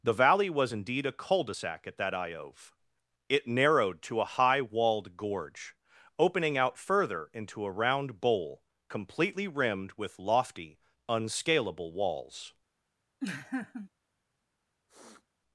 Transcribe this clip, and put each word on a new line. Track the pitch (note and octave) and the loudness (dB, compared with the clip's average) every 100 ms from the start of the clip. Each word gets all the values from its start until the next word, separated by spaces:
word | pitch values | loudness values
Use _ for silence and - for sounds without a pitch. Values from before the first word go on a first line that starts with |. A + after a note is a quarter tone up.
The | A#2+ | 2
valley | G#2+ C3 G3 G3 | 6 6 6 4
was | D3 B2+ | 2 0
indeed | A2 G2+ C3 C3+ | -2 -4 -4 -4
a | |
cul | - - F#3+ | -6 0 0
de | A#2 | 0
sac | - E2+ D#2+ F#2+ | -6 -6 -8 -12
at | - | -4
that | G2 | -4
iove. | F#2 F2 E2 D2 C2+ - _ _ _ _ _ _ | -2 -6 -8 -14 -16 -20 _ _ _ _ _ _
It | C#3+ - | 0 2
narrowed | B2 C#3+ D3+ G2+ F2 | 2 4 6 2 -2
to | - A2+ | -4 -2
a | |
high | G2+ - B2+ C#3 | -2 4 4 4
walled | A#2 A2 A#2 G#2+ F#2+ F2+ | 0 0 2 2 -4 -8
gorge, | G#2 G2 D2 - - _ _ - - - | -4 -4 -6 -12 -18 _ _ -20 -16 2
opening | F3+ F3+ D#3 | 2 4 0
out | C3+ B2+ - | 2 2 0
further | - G3 E3 F2 D2+ | 0 2 2 -4 -8
into | A2+ G#2 - | -10 -10 -6
a | G2+ | -6
round | F#2 A#2 C#3 C#3 G2 | 0 0 0 -2 0
bowl, | B2 G#2 D#2 C2 _ _ _ | 2 2 0 -10 _ _ _
completely | A2+ G2 - F#3 F3+ G3+ | -10 -8 -2 -2 0 -4
rimmed | C#3+ B2 G2 F#2+ - | 0 0 0 -6 -8
with | G2+ - | -10 -6
lofty, | F#2+ A#2 - - D#2+ D2+ _ _ - | 2 2 2 -10 -16 -18 _ _ -4
unscalable | A2+ A2 - - D#3+ G#2 E2 E2+ | -2 -2 -4 0 0 0 -6 -8
walls. | E2+ G2 D2 B1 - - _ _ _ _ _ _ _ A#3+ C#3+ C#3 C4 - A#3+ G3 _ _ _ _ _ _ _ _ _ _ - - - _ _ _ | -4 -4 -4 -10 -16 -18 _ _ _ _ _ _ _ -8 -8 -8 -8 -8 -14 -16 _ _ _ _ _ _ _ _ _ _ -20 -20 -20 _ _ _